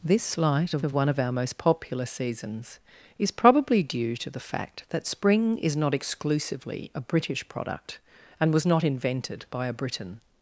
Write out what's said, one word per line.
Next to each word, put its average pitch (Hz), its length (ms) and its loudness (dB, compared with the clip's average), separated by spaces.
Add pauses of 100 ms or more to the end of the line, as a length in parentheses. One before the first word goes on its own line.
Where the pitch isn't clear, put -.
This 180 200 2
slight 160 500 0
of 147 140 -2
of 139 140 -2
one 139 160 4
of 139 100 0
our 123 120 0
most 127 260 -2
popular 127 480 0
seasons 113 760 -6 (380)
is 202 120 0
probably 254 520 6
due 120 340 -2
to - 140 -8
the 131 100 -10
fact - 480 -8
that - 180 -6
Spring 220 520 2
is 151 180 0
not 147 180 2
exclusively - 1000 -4
a 139 80 -6
British 151 480 -2
product - 480 -8 (420)
and 160 140 4
was 156 100 4
not 165 200 4
invented 131 680 -2
by 127 160 -4
a 123 80 -4
Briton. 113 460 -8 (220)